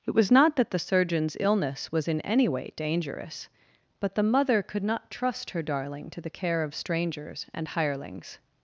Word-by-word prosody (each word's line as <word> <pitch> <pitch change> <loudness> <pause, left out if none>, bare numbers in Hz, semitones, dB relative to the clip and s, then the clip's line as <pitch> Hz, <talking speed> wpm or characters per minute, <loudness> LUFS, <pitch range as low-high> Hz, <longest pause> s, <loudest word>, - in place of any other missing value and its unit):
It - - -2
was 225 -1 +5
not 295 +5 +8
that 250 -5 +2
the 180 - 0
surgeon's 170 -4 +1
illness 195 -10 0
was 160 -1 -1
in 155 -2 0
any 240 +8 +3
way 130 -9 -4
dangerous, 155 -1 -4 0.5
but 195 -1 -3
the 210 - +2
mother 245 -1 +4
could 205 +1 -5
not 220 +2 -2
trust 250 -1 -3
her 170 - -2
darling 145 -1 -5
to 170 - -10
the 165 - -7
care 165 -1 -1
of 150 -1 -6
strangers 165 -3 -3
and 160 -1 -5
hirelings. 140 - -4
170 Hz, 190 wpm, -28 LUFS, 155-210 Hz, 0.5 s, not